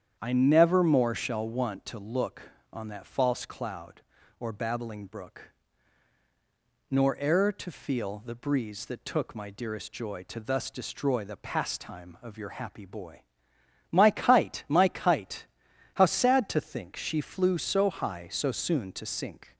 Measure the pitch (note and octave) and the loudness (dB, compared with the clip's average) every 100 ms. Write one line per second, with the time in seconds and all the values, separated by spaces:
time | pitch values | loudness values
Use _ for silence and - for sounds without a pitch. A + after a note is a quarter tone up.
0 | _ _ A#2+ B2+ C3+ D#3 E3+ F#3 F3 C#3+ | _ _ 0 4 6 8 8 6 6 4
1 | A#2+ A2 - A2+ A2 A#2 A#2+ G2 - A2+ | 4 0 -2 -2 -2 -2 -4 -4 -10 -10
2 | G2+ B2+ A2 - - _ _ A2+ A2 G2+ | -4 -2 -2 -6 -20 _ _ -10 -8 -10
3 | - - B2+ A#2+ - - A2+ F#2 E2+ - | -8 0 2 0 -6 -8 -8 -8 -12 -20
4 | _ _ _ _ A#2+ G#2 A2+ A#2+ A#2+ G#2 | _ _ _ _ -8 -4 -4 -4 -6 -8
5 | G2+ G#2+ F2+ - - _ _ _ _ _ | -10 -12 -12 -16 -20 _ _ _ _ _
6 | _ _ _ _ _ _ _ _ _ C3+ | _ _ _ _ _ _ _ _ _ 2
7 | C3+ - C#3+ F3 G3+ - - - - B2 | 2 2 2 2 2 -2 -12 -10 -4 -2
8 | G2+ G#2 A#2+ A#2 C#3+ C#3+ A2 G#2 - B2 | -2 -6 -10 -8 0 0 0 -10 -8 -8
9 | - D#3+ B2+ A2 G#2 G2+ A2+ G#2+ - - | -2 -2 -2 -8 -10 -8 -6 -6 -8 -8
10 | A2 F#2+ F#2 A#2 A2 C3 - - - - | -6 -8 -8 -10 -2 -2 -2 -10 -10 -2
11 | C#3+ B2 G2+ G#2 - D#3+ C3 - - F2+ | 0 0 -4 -10 -4 -4 -2 -8 -10 -12
12 | F2+ F2 A#2+ G#2+ G2+ - A#2 - F#2+ G#2+ | -14 -14 -14 -10 -10 -8 -10 -10 -12 -12
13 | F2 D#2+ _ _ _ _ _ _ _ F3 | -12 -16 _ _ _ _ _ _ _ 6
14 | G#3+ - - B3 G2+ - - D#3 F#3+ - | 6 4 6 6 4 -8 0 4 4 2
15 | F3+ C#3 F#2+ - - _ _ _ _ - | 2 2 -2 -14 -16 _ _ _ _ 4
16 | F#3 - B3 C4 G3+ D#3 - B2 F2 - | 4 6 4 4 2 -2 -2 -10 -8 -8
17 | - D#3 - - F#3 F3 - G3 G3+ - | -2 -2 -4 0 2 2 0 2 2 0
18 | A#2+ F2 F2 - C#3 B2 - D#3 F#2+ - | -6 -6 -8 -2 -2 -2 0 0 0 -8
19 | G#2+ - A#2 - - | -8 -6 -8 -10 -20